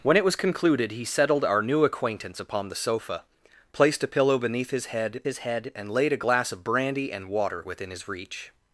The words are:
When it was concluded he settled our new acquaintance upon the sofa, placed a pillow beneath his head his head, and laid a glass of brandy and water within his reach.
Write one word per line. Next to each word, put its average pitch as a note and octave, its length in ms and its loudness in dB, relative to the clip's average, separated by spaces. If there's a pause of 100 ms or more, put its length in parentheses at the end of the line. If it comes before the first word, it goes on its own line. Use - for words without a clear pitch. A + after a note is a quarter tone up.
When D3+ 140 6
it G3+ 80 4
was F#3 100 4
concluded D#3 560 2
he A2+ 140 -8
settled C#3+ 400 2
our G#2 160 2
new D3 240 2
acquaintance G#2+ 560 -4
upon G2+ 280 -4
the F#2 80 -10
sofa, A2 480 -4 (500)
placed D3 280 4
a C3+ 60 0
pillow C3+ 300 4
beneath A#2+ 320 -2
his B2+ 160 -4
head A2+ 380 -4
his C3+ 160 -4
head, A#2 380 -6
and G#2 160 -8
laid C3+ 200 2
a C#3 60 0
glass A#2+ 340 2
of F#2 120 -12
brandy C3+ 480 0
and F#2+ 180 -10
water F#2+ 360 -2
within F#2 260 -8
his F2+ 160 -12
reach. F#2+ 440 -10 (220)